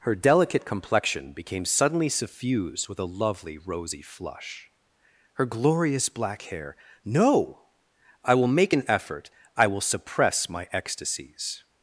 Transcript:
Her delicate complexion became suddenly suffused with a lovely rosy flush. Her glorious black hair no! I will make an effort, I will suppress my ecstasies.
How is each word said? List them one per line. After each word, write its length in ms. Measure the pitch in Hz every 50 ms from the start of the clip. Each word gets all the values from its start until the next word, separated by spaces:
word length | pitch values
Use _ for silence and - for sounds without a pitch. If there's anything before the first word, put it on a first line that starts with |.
Her 140 | - 123 107
delicate 500 | 92 - 135 147 180 180 - - - -
complexion 640 | - 110 98 - - 113 107 - - - 80 69 67 71
became 300 | 85 85 - 95 92 90
suddenly 460 | - - - 135 151 160 170 160 147
suffused 800 | - - 120 - - - - 123 131 110 92 76 67 - - -
with 100 | 101 95
a 60 | 95
lovely 540 | 87 90 95 110 107 98 87 - 82 78 78
rosy 420 | 82 92 87 87 85 80 80 71
flush. 720 | 73 - - - 90 78 - - - - - - - _ _ _ _ _ _ _ _ _ _ _ _ _ _
Her 120 | - 135
glorious 640 | 120 113 113 123 151 160 165 170 151 139 131 - -
black 340 | _ 117 113 98 104 - -
hair 320 | - 98 82 73 71 - _ - - - _ _
no! 600 | 101 113 156 220 269 285 127 80 - - _ _ _ _ _ _ _ _ _ _ _ _ _ -
I 100 | - 127
will 140 | 127 123
make 260 | 123 131 165 190 196
an 140 | - 143 127
effort, 420 | - 107 98 - - 76 71 - - _ _ _ _ _
I 100 | - 113
will 140 | 104 98 98
suppress 680 | - - - 95 _ - - - 139 101 - - - -
my 200 | 90 87 90 -
ecstasies. 920 | - 92 - - - - - - - - 69 65 _ - - - - - _ _ _ _